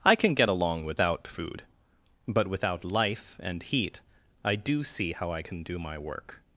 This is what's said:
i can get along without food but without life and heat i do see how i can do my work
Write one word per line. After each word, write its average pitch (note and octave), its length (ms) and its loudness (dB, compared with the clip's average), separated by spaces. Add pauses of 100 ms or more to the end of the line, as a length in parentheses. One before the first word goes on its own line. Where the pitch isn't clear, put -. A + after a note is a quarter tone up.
i - 120 8
can F#3+ 180 4
get B2+ 160 6
along E2+ 380 2
without E2+ 420 0
food - 360 -8 (600)
but G#2 220 2
without F#2 360 -2
life G#2 560 -2
and F2 220 -4
heat A2 380 -4 (440)
i G#2 120 2
do C#3+ 280 -2
see F2+ 280 -4
how F2 200 -4
i E2 100 -4
can E2 240 -8
do F2 160 -6
my D#2 180 -6
work - 460 -12 (120)